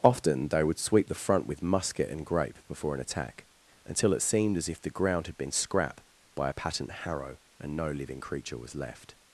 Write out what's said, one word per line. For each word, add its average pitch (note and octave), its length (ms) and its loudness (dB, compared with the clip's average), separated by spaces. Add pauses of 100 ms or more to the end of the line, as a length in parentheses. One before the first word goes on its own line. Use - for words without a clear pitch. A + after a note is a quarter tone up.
Often D#2 440 6
they D#2 160 4
would D#2+ 160 2
sweep - 300 4
the - 80 -4
front G2 300 2
with - 160 -6
musket F2+ 480 0
and D#2 160 -6
grape D#2+ 420 0
before D2 280 -4
an C2 60 -4
attack, - 460 -8 (380)
until G2 280 2
it C#2 80 2
seemed G#2+ 360 2
as E2 120 -2
if E2 120 -6
the - 80 -4
ground F2+ 380 0
had D#2+ 100 -10
been C#2 140 -6
scrap - 500 -2 (340)
by C#2 140 0
a C#2 40 0
patent - 420 -6
harrow C2+ 460 -6 (240)
and D2+ 160 -4
no D#2+ 140 -2
living C2+ 280 -6
creature - 380 -8
was A#1+ 180 -12
left. C2+ 400 -10 (180)